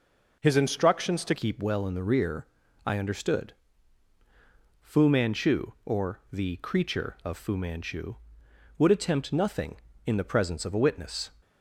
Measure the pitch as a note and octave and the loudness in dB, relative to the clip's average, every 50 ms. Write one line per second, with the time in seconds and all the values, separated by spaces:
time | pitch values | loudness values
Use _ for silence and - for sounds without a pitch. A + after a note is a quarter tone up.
0 | _ _ _ _ _ _ _ _ - D#3 C3+ C#3 C#3 C3+ - - - D#3+ F#3 - | _ _ _ _ _ _ _ _ 2 4 4 6 2 2 0 4 4 4 4 4
1 | - - F3 E3 - - E3+ - - A2 G2+ - G2 G#2+ G#2 G2+ G2 F#2+ F2+ F2+ | -2 -2 -2 -2 0 -2 -2 -2 0 -4 -2 -2 -2 -2 -2 -2 -2 -2 -4 -4
2 | F#2 G2+ B2+ C3+ G2 E2 D#2 - - _ _ _ _ _ _ _ _ - G#2 G2+ | 0 0 2 2 2 0 -4 -8 -10 _ _ _ _ _ _ _ _ -4 -2 -2
3 | G2 G2 G2 - - - D#3 - - - - _ _ _ _ _ _ _ _ _ | -2 -4 -4 -4 -2 -2 -2 -2 -4 -10 -20 _ _ _ _ _ _ _ _ _
4 | _ _ _ _ _ _ _ _ _ _ _ _ _ _ _ _ _ _ - D3+ | _ _ _ _ _ _ _ _ _ _ _ _ _ _ _ _ _ _ 4 6
5 | D3+ D3 C#3+ C3 A#2+ A2+ G#2+ - - E3 B2 D#2 - - - _ _ - A#2 G2+ | 6 6 6 4 4 2 0 0 2 2 2 2 0 -6 -14 _ _ -2 -2 -2
6 | G2 F2+ F#2 - _ _ - G2 G2 F#2 F2 - - - - F#3 F3+ - - F2 | -2 -2 -6 -10 _ _ -6 -4 -4 -4 -4 -6 -8 -2 0 0 0 0 -4 -4
7 | - - - _ _ F2 E2 - - - G2+ F#2 F2+ F2 E2 E2 E2+ - - E2 | -6 -6 -10 _ _ -10 -10 -6 -4 -4 -4 -2 -2 -4 -6 -6 -8 -8 -8 -8
8 | D#2+ E2 A#2+ - - - - - - _ _ _ - - - - C#3+ F3 G3+ F3+ | -8 -10 -12 -14 -18 -20 -20 -20 -20 _ _ _ -20 -20 0 2 4 4 4 2
9 | - - D#3 C#3 C3+ - C#3 D3+ F#3+ G#3 - - D#2 D2+ - - - - - - | 2 -2 -2 -2 -2 -2 0 0 0 0 -2 -6 -8 -8 -10 -16 -20 -20 -20 -8
10 | _ - A2+ G2+ F#2 - - A#2 G2 F2 E2+ D#2 - F#2+ G2 G#2+ B2+ D3 - - | _ -2 -2 -2 -2 0 2 2 2 2 -2 -6 -6 -4 0 2 2 2 0 -2
11 | D#2 - - - - - _ _ _ _ _ _ | -12 -10 -8 -10 -10 -10 _ _ _ _ _ _